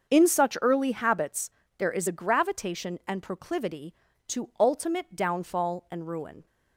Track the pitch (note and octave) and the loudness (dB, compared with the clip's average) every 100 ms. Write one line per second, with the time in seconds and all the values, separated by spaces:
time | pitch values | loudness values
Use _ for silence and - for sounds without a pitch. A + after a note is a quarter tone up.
0 | _ D4 E4+ - C4+ - B3 C4+ C4+ A3+ | _ 6 6 6 2 2 2 2 0 0
1 | A#3 G3 D3 - - _ _ _ F#3 - | 0 0 -2 -6 -10 _ _ _ -2 -2
2 | F#3 F3 F3+ B3 F4 G4 F#3+ F3 F3+ F3 | -4 -4 0 2 0 -4 -6 -8 -8 -8
3 | - G3 - F#3 - E4+ G3+ D3+ D3+ _ | -8 -8 -8 -12 -6 -4 -4 -8 -14 _
4 | _ _ - B3 - - A#3 C#4+ E4 F4 | _ _ -8 -8 -8 2 2 2 -4 -4
5 | F4 F3+ F#3 F3 F3+ F3+ F3 F3+ _ E3+ | -6 -4 -2 -2 -4 -2 -2 -4 _ -10
6 | D#3+ E3 D3 - _ _ _ | -8 -8 -8 -16 _ _ _